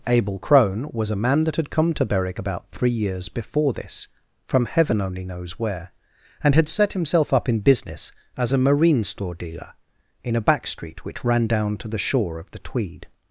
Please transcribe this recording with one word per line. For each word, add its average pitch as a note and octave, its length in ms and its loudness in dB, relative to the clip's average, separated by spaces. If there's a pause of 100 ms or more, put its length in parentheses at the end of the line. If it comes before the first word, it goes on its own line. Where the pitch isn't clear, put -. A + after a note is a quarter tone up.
Abel G#2 320 2
Crone A2+ 560 2
was A2 180 -2
a G#2 60 -2
man C3 280 0
that D#3+ 120 -4
had D#3 140 -4
come E3 240 0
to C3+ 100 0
Berwick F#2+ 360 -2
about F#2+ 300 -6
three B2 220 -2
years G2 380 -2
before C#3 440 -2
this, - 360 -6 (380)
from B2 200 0
heaven C#3 340 0
only F#2 240 -6
knows F2+ 340 -8
where, F#2+ 340 -6 (500)
and C#3+ 120 4
had D#3 140 6
set - 240 4
himself E3 400 2
up B2+ 160 2
in A2+ 120 0
business - 520 2 (240)
as B2 160 2
a C3+ 60 2
marine C#3+ 460 4
store F2 300 -2
dealer, E2 400 -10 (480)
in A#2 140 -2
a A#2 40 2
back C#3+ 260 2
street - 380 -6
which - 200 -8
ran A#2+ 220 2
down G#2+ 320 0
to A2 100 -10
the A2 100 -4
shore F2+ 400 0
of - 120 -14
the - 80 -14
Tweed. E2+ 480 -6 (240)